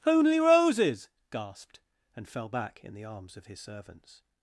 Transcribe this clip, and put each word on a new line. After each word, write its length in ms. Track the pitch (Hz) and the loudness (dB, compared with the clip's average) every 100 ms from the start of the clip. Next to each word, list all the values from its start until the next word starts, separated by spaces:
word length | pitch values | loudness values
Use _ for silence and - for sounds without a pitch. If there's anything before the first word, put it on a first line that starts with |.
"Only 340 | - 320 311 320 | 4 4 4 4
roses," 680 | 320 330 339 226 185 107 - _ _ | 6 6 4 2 0 -2 -14 _ _
gasped, 500 | 113 101 98 - - _ _ _ | -12 -12 -16 -20 -20 _ _ _
and 120 | - 104 | -18 -12
fell 220 | 127 113 | -10 -8
back 340 | 123 107 - | -6 -8 -12
in 100 | - | -18
the 120 | 104 | -16
arms 320 | 107 107 90 104 | -14 -16 -16 -20
of 80 | |
his 160 | 104 95 | -18 -18
servants. 640 | - 104 98 82 _ - _ _ | -16 -16 -18 -20 _ -20 _ _